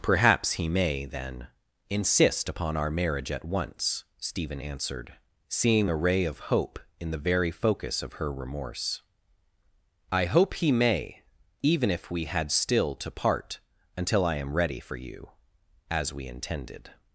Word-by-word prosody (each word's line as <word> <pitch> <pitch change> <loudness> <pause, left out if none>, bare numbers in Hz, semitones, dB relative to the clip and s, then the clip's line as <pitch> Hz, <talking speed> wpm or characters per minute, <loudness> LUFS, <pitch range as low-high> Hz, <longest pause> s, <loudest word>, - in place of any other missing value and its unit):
'Perhaps - - +5
he 85 - -2
may, 80 -5 0
then, 65 -2 -9 0.4
insist 100 -1 +5
upon 80 -1 -4
our 75 0 -1
marriage 75 -4 -2
at - - -6
once!' 85 0 -1
Stephen 75 -4 -4
answered, 70 -3 -5 0.3
seeing 110 -5 +4
a 85 - 0
ray 90 +4 +2
of 75 -3 -4
hope - - -1 0.2
in 85 -1 -6
the 80 - -4
very 90 +2 +1
focus 110 +1 -1
of - - -10
her 75 -2 -4
remorse. 65 -1 -5 1.1
'I 95 -1 +3
hope 170 - +4
he 160 -5 +2
may, 120 - +1 0.4
even 150 -7 +3
if 85 -1 -4
we 85 -2 -3
had 80 -2 -2
still - - +4
to - - -6
part - - -2 0.4
until 90 +2 +2
I 85 -3 +1
am 70 0 -6
ready 85 -4 0
for - - -9
you, 65 +1 -13 0.6
as - - -1
we 70 -2 -9
intended. 60 0 -9
80 Hz, 155 wpm, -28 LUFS, 70-90 Hz, 1.1 s, Perhaps